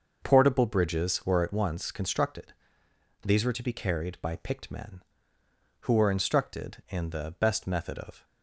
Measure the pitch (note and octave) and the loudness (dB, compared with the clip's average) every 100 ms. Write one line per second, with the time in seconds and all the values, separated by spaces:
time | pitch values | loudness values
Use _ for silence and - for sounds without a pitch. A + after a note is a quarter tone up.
0 | _ _ - C3+ C3 C3 A#2 G2+ E2+ E2 | _ _ 6 6 6 4 2 2 2 0
1 | F2+ - - F#2 E2+ G#2 G2 E2+ - - | -2 -2 0 0 2 0 -2 -4 -8 -6
2 | G2 - C#3+ - - _ _ _ _ _ | -4 -2 -2 -4 -18 _ _ _ _ _
3 | _ _ G2 G#2 A#2+ A#2+ B2 - G2 E2 | _ _ 0 2 2 -2 -6 -4 -2 -2
4 | F2 - E2 E2 - - - D#2+ - F#2 | -4 -6 -6 -6 -6 -8 -8 -12 -12 -16
5 | _ _ _ _ _ _ _ _ - A2+ | _ _ _ _ _ _ _ _ 0 4
6 | G#2+ G2 - C#3+ - - F2 - _ F2+ | 4 2 2 0 0 -10 -10 -14 _ -6
7 | E2 D#2 D2+ - A2+ - - F2+ - - | -4 -4 -6 0 0 0 -4 -4 -4 -10
8 | - - _ _ | -12 -18 _ _